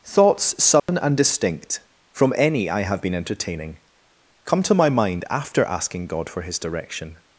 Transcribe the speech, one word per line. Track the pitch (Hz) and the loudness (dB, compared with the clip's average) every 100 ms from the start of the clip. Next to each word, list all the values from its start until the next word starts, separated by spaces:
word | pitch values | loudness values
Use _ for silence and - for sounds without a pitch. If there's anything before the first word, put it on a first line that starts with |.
Thoughts | - - 202 - - - | 2 6 6 6 0 2
sudden | - 151 - 175 | 4 4 2 -2
and | 143 | 0
distinct | 143 139 - 95 82 - - _ _ _ | 2 2 2 -2 -4 -8 -10 _ _ _
from | - 131 | 0 2
any | - 147 147 90 | 4 2 2 -2
I | 95 | -2
have | 95 98 | -2 -2
been | 95 | -2
entertaining | 90 87 104 - 82 78 80 _ _ _ _ _ _ - | -4 -4 -6 -6 -6 -10 -14 _ _ _ _ _ _ -2
come | 185 | -2
to | 185 | 2
my | 190 156 | 4 4
mind | 123 104 90 - | 2 0 -2 -4
after | 139 143 - - | -6 -2 -2 0
asking | 87 - 90 87 | -2 -6 -8 -6
God | 82 78 | -8 -6
for | 92 | -8
his | 85 85 | -8 -8
direction. | 85 82 - - 80 80 _ | -6 -8 -8 -12 -12 -16 _